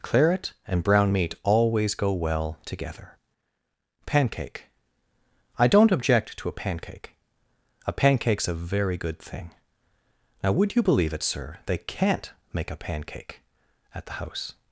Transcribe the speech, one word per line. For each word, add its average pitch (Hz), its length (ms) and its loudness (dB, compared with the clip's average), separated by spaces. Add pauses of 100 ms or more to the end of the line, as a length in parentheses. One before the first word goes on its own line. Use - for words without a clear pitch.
"Claret 160 520 2 (120)
and 90 180 0
brown 101 300 4
meat 92 320 0
always 110 500 2
go 98 200 0
well 80 520 -2
together. - 520 -10 (880)
Pancake! - 640 -2 (920)
I 123 100 4
don't 214 240 6
object 123 460 2
to - 120 -6
a 80 40 -6
pancake. - 640 -8 (720)
A - 80 -2
pancake's 123 540 2
a 87 80 -2
very 90 420 -2
good 82 240 -6
thing. - 320 -12 (920)
Now 98 80 2
would 196 240 2
you 240 60 4
believe 90 320 4
it, 76 100 -6
sir; - 420 -6
they 90 120 0
can't - 540 -2 (200)
make 82 180 -4
a 76 60 -6
pancake - 680 -10 (520)
at - 120 -10
the - 80 -12
House." - 400 -10 (180)